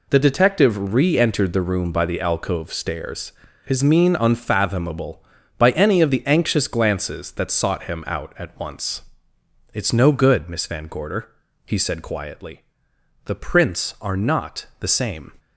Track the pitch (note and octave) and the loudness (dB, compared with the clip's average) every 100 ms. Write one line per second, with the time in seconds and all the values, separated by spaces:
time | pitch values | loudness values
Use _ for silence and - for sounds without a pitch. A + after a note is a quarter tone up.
0 | _ C3+ C#3 - F#3+ G3 C3 G#2 G2 A2+ | _ 2 2 4 0 4 2 4 0 2
1 | F3+ D3 A#2+ G#2+ F#2+ F#2 F2 F#2 F2 E2 | 2 2 2 2 0 0 0 0 0 0
2 | E2+ E2+ F2 E2+ - E2+ D#2+ - - E2 | -2 -2 -2 -2 -2 -4 -4 -8 -6 -6
3 | - - - _ - _ - C3 C#3+ D#3+ | -8 -10 -12 _ -20 _ -6 0 4 6
4 | F3 F3 A#2 A#2 - G2 G2 F2+ E2 D#2+ | 4 4 2 0 0 0 0 -2 -4 -6
5 | D#2 - _ _ _ _ B2 D3+ G#3+ F#3 | -8 -12 _ _ _ _ 4 6 4 6
6 | D#3 C3 C#3 D#3 E3 D#3 - A#2 A2 G2 | 4 2 2 2 2 -2 0 0 2 0
7 | - D#2+ F2 - F#2+ - G#2 F#2+ - E2+ | -4 -8 -10 -6 -4 -2 -2 -2 -6 -8
8 | - D#2+ D2 - F2 - D#2+ C#2 - - | -6 -8 -8 -12 -14 -8 -10 -8 -10 -10
9 | - - _ _ _ _ _ G#2+ - A2+ | -14 -20 _ _ _ _ _ -6 -2 4
10 | C#3 C#3+ C3+ A2 D#2+ E2 - D#2+ D#2 - | 4 6 4 2 -2 -10 -8 -8 -8 -10
11 | D2+ G2 - _ _ _ - G#2 - E2 | -6 -8 -10 _ _ _ -6 -4 -2 -6
12 | - D#2 D2 D#2 E2+ - _ _ _ _ | -8 -8 -8 -12 -16 -16 _ _ _ _
13 | _ _ - G2+ - F3 C3 F2 - - | _ _ -8 -6 0 2 2 -2 -10 -8
14 | G2+ F#2+ A2 D3+ D2+ - - _ F#2+ - | -4 -2 0 -2 -4 -14 -18 _ -4 -2
15 | A#2+ D#2 C#2+ - _ | -4 -6 -14 -20 _